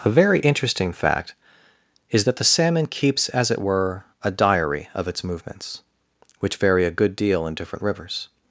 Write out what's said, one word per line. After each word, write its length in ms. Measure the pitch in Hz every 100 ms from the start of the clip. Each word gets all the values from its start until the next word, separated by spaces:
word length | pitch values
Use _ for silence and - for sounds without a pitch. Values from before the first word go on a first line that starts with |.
A 60 | 107
very 300 | 127 202 185
interesting 540 | 147 143 123 - 92
fact 420 | - 78 73 - - _ _ _ _ _ _ _
is 140 | 113
that 140 | 101 -
the 60 |
salmon 440 | 110 - 165 165 151
keeps 420 | - 139 135 -
as 220 | 127 113
it 100 | 113
were 420 | 98 95 95 92 _ _
a 80 | 104
diary 580 | 98 101 92 76 73 -
of 120 | - 90
its 160 | -
movements, 580 | 92 85 - - - - _ _ _ _ _ _
which 160 | 98
vary 300 | - 98 92
a 60 | 87
good 240 | 85 104
deal 300 | 98 104 90
in 80 | 80
different 300 | 80 82 -
rivers. 460 | 104 92 87 - - _ _